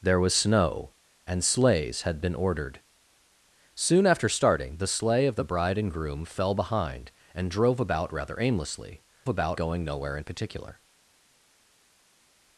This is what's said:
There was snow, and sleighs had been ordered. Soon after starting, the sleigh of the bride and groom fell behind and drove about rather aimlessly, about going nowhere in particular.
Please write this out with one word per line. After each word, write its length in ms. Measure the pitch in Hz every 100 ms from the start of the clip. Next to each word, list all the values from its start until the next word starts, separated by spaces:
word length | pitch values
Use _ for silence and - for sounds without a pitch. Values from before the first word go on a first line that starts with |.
There 160 | 92 90
was 140 | 92
snow, 600 | - 101 110 82 - - _ _ _ -
and 160 | 90
sleighs 580 | - - 127 90 65 -
had 180 | 92 78
been 140 | 90
ordered. 480 | 71 92 78 71 67 _ _ _ _ _ _ _ _ _
Soon 320 | - - 175 196
after 200 | 165 110
starting, 480 | - 127 80 65 80
the 100 | 95
sleigh 400 | - 110 117 139
of 80 |
the 100 | 113
bride 320 | - - 87 98
and 140 | 104
groom 340 | 80 78 71
fell 300 | 82 - 95
behind 560 | 101 95 110 78 64 - _ _
and 160 | - 92
drove 280 | 98 120 123
about 320 | 98 80 85
rather 280 | 76 71 -
aimlessly, 640 | 123 104 73 - 52 87 _ _ -
about 320 | 92 80
going 280 | 87 82 85
nowhere 360 | 78 71 71 71
in 80 |
particular. 560 | - 90 110 - - - _ _ _ _ _ _ _ _ _ _ _ _ _ _ _ _ _